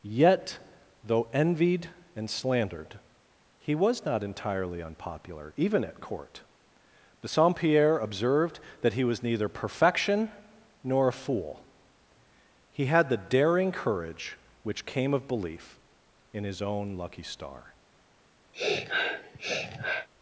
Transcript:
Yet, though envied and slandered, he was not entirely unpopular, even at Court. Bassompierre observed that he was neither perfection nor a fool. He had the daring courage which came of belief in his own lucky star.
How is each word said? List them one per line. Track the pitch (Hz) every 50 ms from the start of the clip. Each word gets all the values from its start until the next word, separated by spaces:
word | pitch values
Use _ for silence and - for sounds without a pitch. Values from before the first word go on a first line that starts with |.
Yet, | - 104 107 120 151 175 190 180 - - - - - - - - _ _ _ _ -
though | 107 113 117 117 -
envied | - 135 156 170 175 151 170 175 180 175 170 - - - - - -
and | 107 110 110
slandered, | - - - 131 127 123 110 92 87 78 78 - - - - _ _ _ _ _ _ _ _ _ _ _
he | - - 147
was | 156 185 226 247 - -
not | 156 127 107 101
entirely | 101 98 - - 110 98 95 92 90 87 87
unpopular, | 82 80 80 - - 90 82 80 - 92 85 76 73 76 -
even | - 160 208 214 165 107
at | - - -
Court. | - - 104 80 69 - - - - _ _ _ _ _ _ _ _ _ _ - _ _ _ _
Bassompierre | - 113 - 156 160 175 175 - 180 160 151 151 147 151 160 143
observed | 110 107 101 95 110 123 139 151 165 170 - - - - - -
that | - 117 101
he | 127 131
was | 120 117 101
neither | - 117 117 104 107
perfection | 98 - - - 104 - - 160 180 175 - - - 202 208 226 214 - - - - - - - _ _ _ -
nor | 127 131 135 131 127
a | 120
fool. | - - - 131 101 82 76 67 - - - _ _ _ _ _ _ _ _ _ _ _ _ _ _ _ _ _ _ _ _
He | _ - 143
had | 131 160 170 160 123
the | 123
daring | 104 95 - 131 131 143 165 170 180 185 190
courage | 180 - - 127 104 90 82 82 82 - - - - - - - _ _ _
which | 110 101 - -
came | - - 135 127 139 143
of | 135 135
belief | - 131 110 92 82 80 82 - - - - _ _ _ _ _ _ _ _ _ _
in | - 104 104
his | 101 95 90
own | 101 101 104 101 101 101 98
lucky | 90 87 85 - - 80
star. | - - - - 69 69 62 - - - _ _ _ _ _ _ _ _ _ _ _ _ _ _ _ _ - - - - - - - - - - - - - - - - - - - - - - - - - 120 - - - - - _ _